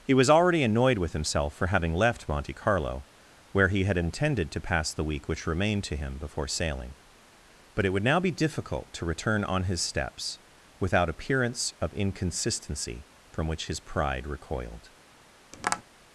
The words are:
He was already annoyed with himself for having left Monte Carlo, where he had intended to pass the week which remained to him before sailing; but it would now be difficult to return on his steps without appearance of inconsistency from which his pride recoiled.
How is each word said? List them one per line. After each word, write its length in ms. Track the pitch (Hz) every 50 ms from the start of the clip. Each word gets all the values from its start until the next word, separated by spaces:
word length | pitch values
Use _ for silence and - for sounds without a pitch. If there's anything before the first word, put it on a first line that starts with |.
| -
He 100 | - 135
was 160 | 127 131 127
already 340 | 151 165 175 180 170 165 135
annoyed 340 | 113 104 117 123 131 123
with 160 | 101 87 78 -
himself 400 | 78 78 - - 82 73 73 -
for 140 | - 95
having 260 | 85 98 92 85 82 80
left 340 | 87 107 120 - - -
Monte 260 | - 76 71 71 - 69
Carlo, 520 | - - 110 101 87 73 62 64 67 - - - - - - - - - -
where 160 | - 98 98
he 160 | 92 101 98 92
had 140 | 101 95
intended 540 | 87 85 82 - - 147 151 147 104 82 71
to 100 | - 87
pass 320 | - - 90 82 78 - -
the 100 | - 78
week 240 | 76 76 71 -
which 200 | - 80 - -
remained 360 | 85 80 85 101 107 107 101 98
to 100 | - 82
him 220 | 71 71 69 67
before 300 | 69 76 73 - - 71
sailing; 480 | 69 - - 90 80 69 65 62 64 - - - - - - - - - - - - - - - - -
but 100 | - 95
it 80 | 95 92
would 100 | 98 101
now 160 | 127 151 180
be 120 | 185 190
difficult 600 | 131 - 151 156 - - - - - 64 - - -
to 120 | - -
return 380 | 82 80 - - 113 107 104 101
on 220 | - 92 92 90
his 160 | 90 90 85
steps 580 | - - - - 65 57 - - - - - - - - - - - - - -
without 280 | 98 90 - 92 87
appearance 680 | 82 - - - - 139 131 123 117 120 - - - - -
of 140 | - - -
inconsistency 1120 | - 101 98 92 - 95 87 - - - - - - - - 76 - - - 58 60 - - - - - -
from 160 | - - 80
which 200 | 78 80 - -
his 120 | - 80 -
pride 460 | - - - 92 78 69 65 65 65
recoiled. 640 | 73 69 - - - 76 64 60 57 58 57 - - - - - - - - - - - - - - - - - - - - - - - - - -